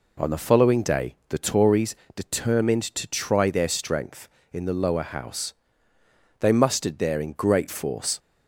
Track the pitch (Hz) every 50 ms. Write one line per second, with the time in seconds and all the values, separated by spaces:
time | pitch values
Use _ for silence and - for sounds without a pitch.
0 | _ _ _ - 78 76 78 76 - - 117 120 123 123 120 120 113 - 76 67
1 | 64 64 - _ _ _ - - - - - 104 104 107 104 107 110 107 - _
2 | _ _ - - 95 _ - - - 117 117 117 113 113 113 117 110 - _ -
3 | - - - - - - 107 101 98 98 85 92 85 82 - - - - 82 76
4 | 60 - - - - _ _ _ _ _ - 90 87 92 90 92 95 90 85 82
5 | 76 - - 71 62 57 - - - - _ _ _ _ _ _ _ _ _ _
6 | _ _ _ _ _ _ _ _ - 107 113 117 131 135 - - - 98 76 -
7 | 87 80 78 76 76 78 76 - - 101 101 92 82 - - - - 71 62 53
8 | - - - - _ _ _ _ _